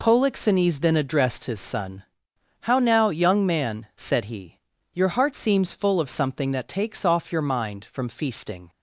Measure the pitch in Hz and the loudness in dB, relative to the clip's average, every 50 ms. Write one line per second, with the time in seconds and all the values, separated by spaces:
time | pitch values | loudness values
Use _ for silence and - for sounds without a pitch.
0 | - 226 226 247 262 269 262 - - - 196 185 180 175 156 135 160 165 160 156 | 6 4 4 6 4 2 -2 0 0 2 4 4 4 2 2 2 2 2 2 2
1 | 147 131 160 151 131 123 - - - - 117 98 - - - 110 98 95 95 92 | 0 2 2 2 2 2 0 -6 -6 -6 -6 -6 -6 -6 -6 -4 -4 -6 -10 -14
2 | - _ _ _ _ _ _ _ _ _ _ _ - - 247 262 247 240 226 226 | -18 _ _ _ _ _ _ _ _ _ _ _ -2 0 2 2 4 4 4 4
3 | 220 208 156 160 170 175 196 208 196 185 170 156 139 117 107 107 110 - _ - | 4 2 2 2 2 4 4 4 2 2 2 0 0 -2 -4 -6 -10 -14 _ -18
4 | - - 143 123 104 104 117 101 92 85 _ _ _ _ _ _ _ _ _ 175 | -4 0 0 0 0 -2 -10 -10 -10 -14 _ _ _ _ _ _ _ _ _ 0
5 | 185 185 - 240 269 294 - - - 220 202 190 190 175 - _ - 202 196 180 | 0 0 2 0 0 0 -2 -2 0 2 2 2 2 0 -4 _ 0 0 2 0
6 | 151 135 - - 143 131 - - 139 135 135 131 120 - - 190 208 220 - - | -2 -2 -2 -2 -2 -2 -2 -4 -4 -2 -2 -4 -6 -6 -4 -4 -4 -4 -6 -2
7 | - 185 165 170 - - 175 160 147 143 131 123 113 107 104 101 - - _ - | 0 0 0 0 -2 -4 -4 -2 -2 0 -2 -2 -2 -4 -6 -10 -14 -10 _ -6
8 | 127 120 - - 156 135 117 - - - 98 90 90 85 _ _ | -6 -6 -4 -4 -6 -4 -4 -6 -8 -10 -10 -10 -12 -20 _ _